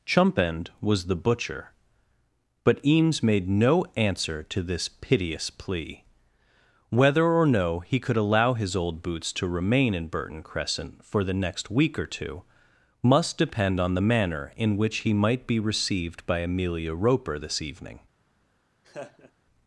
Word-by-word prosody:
Chumpend 90 - +2
was 105 -4 0
the 95 +1 -1
butcher. 120 +7 -2 0.9
But 120 - +3
Eames 155 0 +4
made 100 -5 +2
no 125 - +4
answer 85 -8 -1
to 95 - -5
this 85 -2 -3
piteous 80 -4 -2
plea. - - -8 0.8
Whether 140 +7 +5
or 165 0 +4
no 90 - +2
he 90 +9 -2
could 125 -1 -2
allow 110 +3 +4
his 105 -5 -3
old 85 -3 -3
boots 85 -2 -5
to 95 - -3
remain 105 +8 +2
in 85 -3 -5
Burton 80 0 -7
Crescent - - -5
for 105 -2 0
the 95 0 -3
next 95 -1 -4
week 145 +7 +2
or - - -3
two, - - -9 0.6
must 140 +7 +4
depend 100 - 0
on 90 0 0
the 90 - 0
manner 100 -10 +1
in 110 -3 0
which 110 +1 0
he 110 - 0
might 115 +5 +1
be 120 -2 +1
received 105 -5 -2
by 90 -2 0
Amelia 85 -2 -3
Roper 115 - 0
this 75 +1 -4
evening. 75 -4 -12
100 Hz, 150 wpm, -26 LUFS, 85-120 Hz, 0.9 s, Whether